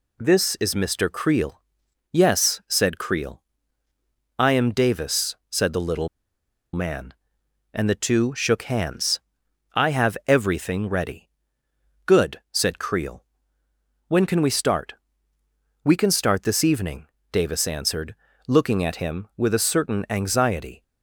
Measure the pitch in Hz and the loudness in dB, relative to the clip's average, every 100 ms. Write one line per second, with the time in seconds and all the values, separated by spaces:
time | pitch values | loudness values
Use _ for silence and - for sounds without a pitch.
0 | _ _ 120 190 - - 101 101 92 - | _ _ 2 2 2 -2 -4 -2 -4 -2
1 | 92 - 156 143 73 - _ _ _ _ | -2 -2 -2 0 -2 -8 _ _ _ _
2 | _ 156 180 104 - - _ - 98 82 | _ 2 4 4 0 -2 _ 0 0 0
3 | - 87 69 62 _ _ _ _ _ _ | -4 -4 -4 -14 _ _ _ _ _ _
4 | _ _ _ - 131 135 123 113 127 90 | _ _ _ 0 2 4 2 2 2 0
5 | 76 - - - _ - 92 87 85 82 | -4 -4 -4 -10 _ -2 0 0 -2 -2
6 | 80 _ _ _ _ _ _ 85 87 69 | -4 _ _ _ _ _ _ -6 -4 -6
7 | 64 - _ _ _ _ _ - 107 98 | -12 -20 _ _ _ _ _ -2 0 0
8 | - 117 120 139 - 113 - 120 80 - | 2 2 2 -2 0 0 0 -2 -2 -4
9 | - - _ _ _ _ _ - 147 135 | -4 -4 _ _ _ _ _ -2 0 2
10 | 113 - - 139 98 82 - 92 104 95 | 0 0 2 2 4 -2 -2 -4 -2 -2
11 | 76 - _ _ _ _ _ _ _ _ | -4 -8 _ _ _ _ _ _ _ _
12 | - 185 82 - _ - 95 - - 98 | 4 4 4 -4 _ -2 -2 -2 -4 -4
13 | 69 62 _ _ _ _ _ _ _ _ | -4 -10 _ _ _ _ _ _ _ _
14 | _ 170 190 170 147 - 131 87 - - | _ 0 2 2 0 0 0 -2 -4 -20
15 | _ _ _ _ _ _ _ _ 139 175 | _ _ _ _ _ _ _ _ 2 4
16 | 202 - 117 98 - - 160 139 90 67 | 4 2 2 2 0 0 2 0 -2 -8
17 | 73 _ _ 98 80 78 - 78 67 82 | -16 _ _ -2 -2 -2 -4 -2 -4 -4
18 | 78 - _ _ - 139 - 101 85 - | -8 -14 _ _ 2 2 2 0 0 -2
19 | 85 82 104 - 117 110 - - - 104 | -6 -6 -10 -2 0 2 0 -2 -2 -4
20 | 95 104 98 123 127 85 64 60 _ _ | -2 -4 -2 0 0 -2 -8 -16 _ _